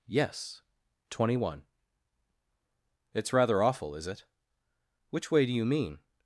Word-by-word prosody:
"Yes; -, -, -2 dB, 0.5 s
twenty 115 Hz, +2 st, +1 dB
one." 75 Hz, -, -4 dB, 1.5 s
"It's 110 Hz, +3 st, -3 dB
rather 125 Hz, -2 st, +5 dB
awful, 130 Hz, -, +1 dB
is 80 Hz, +3 st, -9 dB
it?" 95 Hz, -, -9 dB, 0.8 s
"Which 160 Hz, +1 st, -5 dB
way 150 Hz, -4 st, +7 dB
do 125 Hz, -, -2 dB
you 115 Hz, -2 st, 0 dB
mean? 125 Hz, -, -1 dB
120 Hz, 125 wpm, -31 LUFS, 90-130 Hz, 1.5 s, way